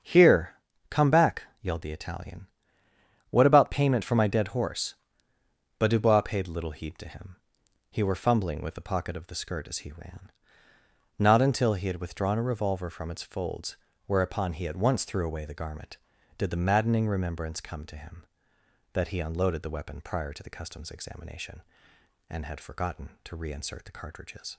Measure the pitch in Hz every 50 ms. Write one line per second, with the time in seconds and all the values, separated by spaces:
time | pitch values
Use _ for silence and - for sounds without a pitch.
0 | _ - - 175 180 151 104 82 78 - - _ _ _ _ _ _ _ - -
1 | 151 139 139 165 165 120 - - - - _ _ - 92 82 82 - 76 78 -
2 | - - 85 85 - - - - 95 _ _ _ _ _ _ _ _ _ _ _
3 | _ _ _ _ _ _ - 117 131 143 143 147 131 - - - 143 139 131 113
4 | 98 - 120 117 107 104 110 110 104 - - 123 110 85 - - - - - _
5 | _ _ _ _ _ _ _ _ _ _ _ _ _ _ _ _ 113 107 113 110
6 | 113 113 107 104 - - - 101 92 90 82 82 80 80 76 - 80 76 - -
7 | - 82 - - 98 95 90 _ _ _ _ _ _ _ _ _ _ _ - 110
8 | 104 95 92 - - 120 120 113 101 87 76 78 78 82 - - - - 98 90
9 | - - 82 82 87 - 90 - - - 90 80 71 - - - - 76 73 82
10 | - - - - 92 - _ _ _ _ _ _ _ _ _ _ _ _ _ _
11 | _ _ _ - 104 104 110 117 131 139 131 - 131 113 104 87 95 95 87 87
12 | 90 - - - 101 95 104 113 120 127 120 101 107 98 95 90 92 85 - -
13 | 82 82 85 - - - - 98 90 82 82 80 - - - _ _ _ _ _
14 | _ - 101 95 92 - - 110 98 90 82 76 90 78 80 90 101 127 135 -
15 | - - - 98 85 80 78 78 76 73 73 - 82 78 78 - - _ - _
16 | _ _ _ _ _ _ _ - 104 87 87 87 87 95 101 107 110 113 117 113
17 | 110 107 101 95 92 85 85 80 82 80 80 - - - 82 76 76 - 76 76
18 | 76 78 80 85 - _ _ _ _ _ _ _ _ _ _ _ _ _ _ 98
19 | 87 - 101 87 80 80 82 85 92 92 82 78 76 78 76 76 73 - - 76
20 | - - - 85 76 71 - - - - - - 85 - - - 76 - - -
21 | - - - 78 80 78 78 - - - - - - _ _ _ _ _ _ _
22 | _ _ _ _ _ _ 82 82 76 76 76 - - - - - 90 90 - -
23 | 71 - - _ _ - - 80 82 76 71 71 - - - - - - - -
24 | - 76 - - - - - - - - -